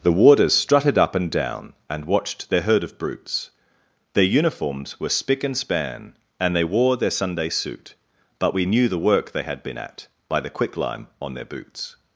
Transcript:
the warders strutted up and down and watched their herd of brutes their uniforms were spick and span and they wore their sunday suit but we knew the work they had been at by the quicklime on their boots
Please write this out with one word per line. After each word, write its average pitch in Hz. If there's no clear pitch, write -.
the 87
warders 104
strutted 139
up 85
and 90
down 58
and 76
watched -
their 90
herd 104
of -
brutes -
their 101
uniforms 87
were 78
spick -
and 139
span 65
and 90
they 85
wore 120
their 110
sunday 85
suit -
but 90
we 92
knew 117
the 92
work 92
they 73
had 71
been -
at -
by 76
the 71
quicklime 60
on 69
their 62
boots -